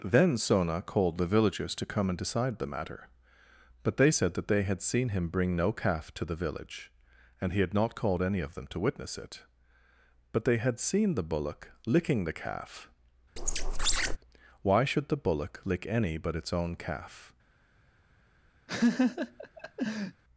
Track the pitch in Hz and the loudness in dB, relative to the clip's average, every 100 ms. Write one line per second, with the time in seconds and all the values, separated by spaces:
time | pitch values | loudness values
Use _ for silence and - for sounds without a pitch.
0 | 95 117 180 120 - 104 87 82 - 107 | 4 6 6 2 4 4 4 -2 0 2
1 | 90 82 85 107 107 - 85 - - 110 | 2 2 2 4 4 2 -6 -6 -4 -2
2 | 95 87 90 117 131 107 71 69 78 58 | -2 -2 -4 -2 -4 -4 -6 -6 -8 -12
3 | - _ _ _ - - - - - 98 | -18 _ _ _ -20 -20 -20 -4 -4 4
4 | 143 151 90 90 - 104 101 95 - 120 | 4 6 0 0 0 0 2 -2 -2 -2
5 | 127 98 85 92 90 87 90 - 104 80 | 0 -2 0 0 0 2 0 0 -2 -2
6 | - - 78 82 82 67 67 - - _ | -6 -8 -6 -4 -4 -6 -12 -16 -18 _
7 | _ - - _ 92 98 90 101 113 - | _ -20 -20 _ -2 0 2 2 0 0
8 | 107 87 92 98 71 - 67 87 110 - | 0 0 0 0 -4 -8 -8 -2 -2 -4
9 | 67 - - - - _ _ _ _ _ | -12 -12 -14 -18 -20 _ _ _ _ _
10 | _ _ _ 117 123 117 127 120 - 196 | _ _ _ -2 2 2 0 -2 -2 0
11 | 214 131 80 78 73 - - - - 160 | 2 0 -2 -2 -2 -6 -18 -10 0 2
12 | - 123 80 - 57 50 - - - _ | 2 0 0 -4 -8 -8 -10 -18 -20 _
13 | _ _ _ - - - - - - - | _ _ _ -4 -2 0 0 2 2 2
14 | - - - - - _ 98 101 139 151 | 2 -2 -6 -20 -20 _ 2 4 4 0
15 | 143 147 95 78 73 - 95 90 - 113 | 0 0 2 0 -2 -6 -2 -2 0 0
16 | 95 80 85 80 - 87 85 85 - 71 | 0 -2 -2 -4 -2 -2 -2 -4 -6 -8
17 | - - - _ _ _ _ _ _ _ | -10 -20 -20 _ _ _ _ _ _ _
18 | _ _ _ _ _ _ - - 233 - | _ _ _ _ _ _ -10 2 2 4
19 | 254 - 262 - - - - - 214 214 | 0 0 -10 -10 -20 -18 -16 -6 -4 -4
20 | 190 - _ | -8 -10 _